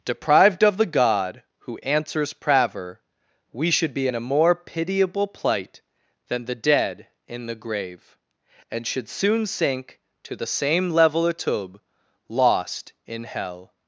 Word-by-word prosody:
Deprived 175 Hz, -, +5 dB
of 210 Hz, -2 st, +5 dB
the 220 Hz, -, +3 dB
God 115 Hz, -, +1 dB, 0.2 s
who -, -, -10 dB
answers 150 Hz, +1 st, -1 dB
praver, 130 Hz, -10 st, 0 dB, 0.5 s
we 155 Hz, +8 st, -1 dB
should 165 Hz, -4 st, +2 dB
be 135 Hz, 0 st, -1 dB
in 130 Hz, -2 st, -1 dB
a 115 Hz, -, -3 dB
more 150 Hz, +8 st, +3 dB
pitiable 190 Hz, +3 st, -1 dB
plight 100 Hz, -, -3 dB, 0.5 s
than 120 Hz, -1 st, -3 dB
the 125 Hz, +1 st, -4 dB
dead 145 Hz, +6 st, +1 dB, 0.2 s
in 120 Hz, 0 st, -9 dB
the 115 Hz, -, -5 dB
grave, 105 Hz, -5 st, -8 dB, 0.5 s
and 115 Hz, 0 st, -5 dB
should 125 Hz, -3 st, -4 dB
soon 220 Hz, +3 st, 0 dB
sink 130 Hz, -9 st, -3 dB, 0.2 s
to -, -, -9 dB
the -, -, -7 dB
same 170 Hz, +5 st, +1 dB
level 165 Hz, 0 st, +4 dB
of 170 Hz, -1 st, -1 dB
tub 100 Hz, -, -4 dB, 0.5 s
lost -, -, 0 dB
in 115 Hz, 0 st, -8 dB
hell. 90 Hz, -4 st, -9 dB
140 Hz, 145 wpm, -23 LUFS, 115-170 Hz, 0.5 s, Deprived